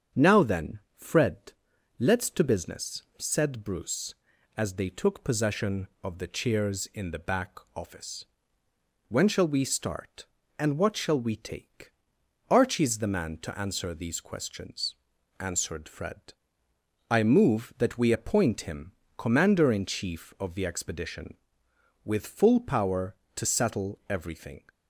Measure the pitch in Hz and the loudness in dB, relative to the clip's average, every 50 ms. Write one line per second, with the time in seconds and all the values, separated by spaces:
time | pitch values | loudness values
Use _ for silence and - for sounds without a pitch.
0 | _ _ _ 127 143 180 208 208 160 110 95 82 78 - - - _ _ _ _ | _ _ _ 4 6 8 8 6 6 4 2 -2 -2 -6 -10 -14 _ _ _ _
1 | - - - 165 139 95 - - _ - _ _ _ _ _ _ _ _ _ _ | -14 2 4 4 4 4 0 -6 _ -20 _ _ _ _ _ _ _ _ _ _
2 | 117 151 226 240 - - _ - 165 131 113 92 85 - - - - - - - | 2 2 2 2 0 -6 _ 0 2 2 2 0 0 -8 -10 -10 -12 -12 -12 -14
3 | _ _ _ _ - - - - 151 147 131 113 104 104 92 78 - - - - | _ _ _ _ -8 -4 -2 -2 -2 -2 -4 -8 -8 -6 -6 -6 -6 -8 -8 -8
4 | - - - _ _ _ _ _ _ _ _ - 110 101 92 98 98 92 - - | -8 -12 -14 _ _ _ _ _ _ _ _ -4 -4 -4 -2 -4 -4 -4 -4 -2
5 | - 202 202 - _ - 120 104 113 107 98 - 117 101 98 98 92 _ _ _ | -2 -2 -2 -2 _ -4 -2 0 0 -2 -2 -2 -2 -2 -2 -4 -6 _ _ _
6 | - 101 87 90 92 - - - - 123 110 107 104 101 98 98 - - _ 110 | -10 -10 -8 -8 -10 -8 -8 -4 -2 0 0 0 0 -2 -2 -6 -8 -10 _ -8
7 | 98 87 80 82 - - 95 92 92 - _ - _ _ _ - 85 - - - | -8 -6 -8 -8 -4 -4 -4 -4 -4 -8 _ -20 _ _ _ -12 -12 -12 -16 -16
8 | - - - - - _ _ _ _ _ _ _ _ _ _ _ _ _ _ _ | -14 -14 -14 -14 -16 _ _ _ _ _ _ _ _ _ _ _ _ _ _ _
9 | _ _ 104 127 180 214 - - 180 160 143 135 135 - - - - 104 78 - | _ _ 2 4 4 4 4 2 0 2 2 0 0 0 -2 -4 -4 -6 -6 -6
10 | - _ _ - - _ _ _ _ _ _ - 151 151 139 151 196 214 208 - | -10 _ _ -20 -20 _ _ _ _ _ _ -2 -2 -2 2 2 0 0 0 -2
11 | - - 156 135 117 117 110 - _ - - - _ _ _ _ - _ _ _ | 0 0 0 0 0 -2 -4 -4 _ -12 -12 -12 _ _ _ _ -20 _ _ _
12 | _ _ _ _ _ _ _ _ _ _ 180 240 269 254 - - 160 123 113 107 | _ _ _ _ _ _ _ _ _ _ 6 6 6 4 2 0 0 0 0 -2
13 | 110 101 98 90 82 80 80 80 - - - - 101 101 92 - - 90 85 80 | -2 -2 -2 -2 -2 -4 -8 -8 -10 -10 -6 -6 -6 -4 -4 -6 -6 -6 -6 -6
14 | 90 85 82 - _ - - - - - - - - - - - - - - _ | -8 -8 -8 -10 _ -10 -12 -10 -10 -12 -12 -14 -14 -14 -8 -6 -6 -6 -8 _
15 | _ _ _ _ _ _ _ _ 95 95 90 - - - 85 78 78 - - - | _ _ _ _ _ _ _ _ -8 -4 -2 -4 -4 -4 -8 -12 -12 -14 -12 -10
16 | - 82 - - _ - _ _ _ _ _ _ _ _ _ _ _ _ _ _ | -10 -10 -10 -12 _ -20 _ _ _ _ _ _ _ _ _ _ _ _ _ _
17 | _ _ 117 113 107 110 131 190 220 151 107 110 117 - - - 120 113 - 117 | _ _ 2 4 6 6 6 8 8 6 4 2 -2 -10 -2 -2 -2 -2 0 2
18 | 120 117 113 - _ - - 208 196 127 101 - - - 78 73 76 90 _ _ | 2 2 2 2 _ 0 2 4 4 4 2 0 -6 -8 -8 -10 -12 -16 _ _
19 | _ _ _ - - 120 117 139 175 202 208 175 156 131 110 101 95 - - - | _ _ _ -4 0 2 4 6 6 6 6 6 6 4 4 2 0 -4 -6 -6
20 | - 92 82 80 - - - _ 98 92 85 98 92 87 85 - - - 85 82 | -4 -6 -6 -8 -12 -20 -10 _ -8 -8 -4 -4 -4 -4 -4 -6 -8 -8 -8 -8
21 | 82 - - 82 80 - - _ _ _ _ _ _ _ _ _ _ _ _ _ | -8 -8 -8 -12 -12 -14 -16 _ _ _ _ _ _ _ _ _ _ _ _ _
22 | _ 104 107 104 - - - - 196 226 247 240 240 - 143 117 101 95 92 92 | _ -4 -4 -4 -4 -8 0 4 6 6 6 4 2 0 0 0 0 0 0 -2
23 | 92 95 - _ _ _ _ - 120 - - - 123 110 - 107 98 98 107 _ | -4 -6 -10 _ _ _ _ -6 -4 -2 0 0 0 0 0 -4 -6 -6 -8 _
24 | _ - 104 90 82 85 80 - - 71 69 - _ - _ _ _ | _ -6 -6 -4 -4 -8 -10 -10 -12 -16 -16 -16 _ -20 _ _ _